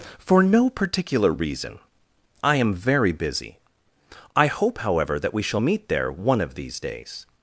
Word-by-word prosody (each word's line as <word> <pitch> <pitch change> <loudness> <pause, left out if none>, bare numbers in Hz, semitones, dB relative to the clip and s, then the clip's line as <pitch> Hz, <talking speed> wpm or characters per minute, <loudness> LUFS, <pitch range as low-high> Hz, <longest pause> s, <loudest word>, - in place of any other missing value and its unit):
"For 185 0 +5
no 225 +7 +5
particular 185 - 0
reason. 75 -5 -6 0.6
I 145 +2 +4
am 120 -6 +2
very 110 +1 +2
busy. 80 - -6 0.8
I - - +6
hope, - - -1
however, 75 - -1
that - - -4
we 105 - -1
shall 105 0 -2
meet 205 - -1
there 65 0 -1
one 115 - 0
of 70 -9 -4
these 65 -3 -9
days." - - -10
120 Hz, 160 wpm, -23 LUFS, -, 0.8 s, I